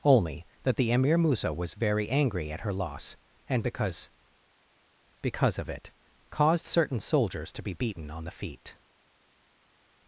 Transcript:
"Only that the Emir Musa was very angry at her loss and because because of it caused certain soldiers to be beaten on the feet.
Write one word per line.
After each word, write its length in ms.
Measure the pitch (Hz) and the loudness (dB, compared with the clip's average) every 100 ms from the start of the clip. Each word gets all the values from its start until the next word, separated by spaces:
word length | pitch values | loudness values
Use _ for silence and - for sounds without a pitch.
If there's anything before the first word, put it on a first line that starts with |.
"Only 420 | 147 127 82 71 - _ | 8 6 6 -4 -12 _
that 140 | 131 120 | -2 0
the 140 | 117 | 2
Emir 260 | 123 135 170 | 4 4 4
Musa 360 | 165 127 90 | 2 2 0
was 220 | 78 87 | -2 -4
very 340 | - 107 104 107 | -2 0 0 0
angry 420 | 139 139 95 76 | 2 2 0 -4
at 100 | 76 | -4
her 120 | 107 | -4
loss 420 | 95 82 71 - - _ _ - | -2 -4 -4 -8 -8 _ _ -4
and 140 | 127 | -2
because 480 | 113 - 104 - - _ _ _ _ _ _ _ _ _ _ _ | -2 -2 -2 -2 -8 _ _ _ _ _ _ _ _ _ _ _
because 380 | 131 - 123 90 | -6 0 0 0
of 100 | 78 | -6
it 220 | 71 - _ _ _ _ | -8 -12 _ _ _ _
caused 340 | - 151 170 | 0 2 2
certain 360 | - 170 156 117 | 0 0 0 -2
soldiers 500 | - 151 104 82 78 | 0 2 2 -2 -8
to 100 | - | -8
be 100 | 98 | -8
beaten 360 | 87 120 95 76 | -4 -4 -4 -8
on 160 | 80 | -8
the 60 | 82 | -10
feet. 480 | - 92 - - - _ _ _ _ _ _ _ _ _ _ _ _ | -8 -10 -10 -18 -20 _ _ _ _ _ _ _ _ _ _ _ _